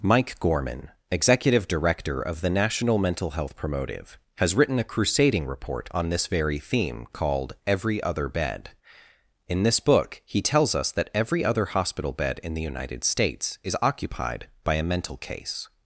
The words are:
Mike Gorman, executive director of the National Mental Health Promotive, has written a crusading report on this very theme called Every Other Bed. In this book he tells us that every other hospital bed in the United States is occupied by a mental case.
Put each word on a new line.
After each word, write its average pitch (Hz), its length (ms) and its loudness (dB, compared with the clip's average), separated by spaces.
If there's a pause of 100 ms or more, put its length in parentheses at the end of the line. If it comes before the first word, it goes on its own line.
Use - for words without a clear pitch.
Mike 113 360 2
Gorman, 67 500 0 (220)
executive 120 560 4
director 80 560 0
of 80 180 -6
the 90 80 2
National 107 480 2
Mental 90 340 0
Health 73 240 -4
Promotive, 65 640 -6 (200)
has 90 180 2
written 131 240 4
a 113 40 0
crusading 110 640 2
report 67 460 -6
on 85 180 0
this 85 160 0
very 78 320 0
theme 71 560 -2
called 69 400 -2 (140)
Every 101 340 0
Other 78 260 -2
Bed. 64 440 -4 (760)
In 90 140 0
this 113 180 2
book - 460 2
he - 160 0
tells 143 320 2
us 69 180 -2
that - 220 -2
every 120 320 0
other 110 200 2
hospital 76 480 -2
bed 67 280 -2
in 80 140 -4
the 80 80 -2
United 65 400 -6
States - 600 -2
is 95 200 -2
occupied - 640 -4 (160)
by 80 100 2
a 78 100 0
mental 87 340 -2
case. - 500 -10 (180)